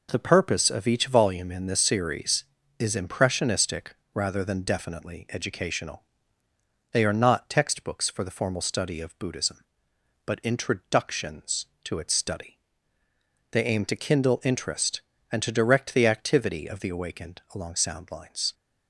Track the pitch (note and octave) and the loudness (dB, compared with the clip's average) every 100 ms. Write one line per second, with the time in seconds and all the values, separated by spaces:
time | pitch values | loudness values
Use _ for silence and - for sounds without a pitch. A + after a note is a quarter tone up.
0 | - B2+ - F3 F#3 F#2+ - A#2 A#2+ A#2+ | -2 -2 6 6 6 2 2 0 0 0
1 | - B2+ G2+ F#2 F2+ F2+ F#2+ F#2+ - A2 | 4 6 6 2 -6 -6 -2 0 2 0
2 | E2 C#2+ - - - _ _ _ A2 G#2 | -2 -4 -4 -4 -6 _ _ _ -4 -2
3 | F#2 - C3 - C#3 F#2+ - E2 - _ | -6 2 2 4 0 0 0 -4 -10 _
4 | _ G#2 G2 G2 F#2+ F#2+ F#2 F#2 - E2 | _ -4 -2 -2 -2 -2 -2 -2 -4 -10
5 | F2 E2+ - F2+ G2+ - F2+ - E2 - | -10 -14 -10 -8 -8 -6 -6 -6 -8 -14
6 | _ _ _ _ _ _ _ _ _ A#2+ | _ _ _ _ _ _ _ _ _ 2
7 | G#2+ G#2 B2 A2 _ - C3 - - - | 4 6 4 4 _ 0 0 -4 -8 -6
8 | - - F#2 - G2 F2+ - - F#2 D#2+ | -6 -4 -8 -4 -4 -4 -4 -4 -4 -6
9 | E2 _ F2 D2 - - _ _ _ _ | -10 _ -10 -4 -6 -6 _ _ _ _
10 | _ _ - G#2 A#2 A#2+ - G#2+ _ B2 | _ _ -6 -2 -2 -2 -2 -4 _ 2
11 | - - D#2 D2+ - - - _ - E2+ | 2 -8 -8 -12 -8 -8 -8 _ -6 -6
12 | D#2+ - - E2 - _ _ _ _ _ | -2 -2 -2 -8 -10 _ _ _ _ _
13 | _ _ _ _ _ A2+ A#2+ A2 G2+ G#2+ | _ _ _ _ _ 0 2 0 0 -4
14 | - D3 C3 B2 C3 B2+ - D2+ - - | 2 4 4 2 0 -2 -4 -4 -4 -6
15 | _ _ _ A2+ - A#2 A2+ C3 - C3 | _ _ _ -4 -2 0 4 4 4 4
16 | A#2 A2 - D3 A2 E2 - G2+ G2 F2 | 4 4 2 2 2 -6 -8 -8 -6 -4
17 | F2 - E2+ F2+ _ G2+ E2+ F2 - E2 | -6 -8 -14 -16 _ -12 -8 -4 -4 -4
18 | F2+ E2 E2 - - _ _ _ | -12 -14 -12 -6 -6 _ _ _